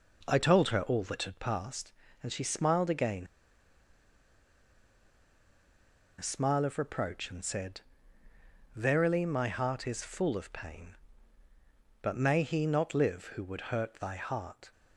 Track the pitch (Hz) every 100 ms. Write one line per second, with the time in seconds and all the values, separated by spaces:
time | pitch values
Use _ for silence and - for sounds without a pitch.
0 | _ - - 135 151 185 160 107 - 120
1 | 95 - 98 92 123 101 104 - - -
2 | - - 123 - 131 - 156 170 175 156
3 | 120 98 90 _ _ _ _ _ _ -
4 | - _ _ - _ _ _ - _ _
5 | _ _ _ _ _ _ _ _ _ _
6 | _ - - - 135 143 143 - 139 -
7 | 95 87 - 87 - 104 95 - - -
8 | - - - - - - - - 127 151
9 | 170 170 175 135 123 120 127 131 127 113
10 | - - 185 104 - - - 78 87 95
11 | - - - - - - - _ - -
12 | 113 113 135 156 147 160 156 147 160 147
13 | 127 87 - - 92 95 - 117 113 -
14 | 98 95 - 123 90 - - _ _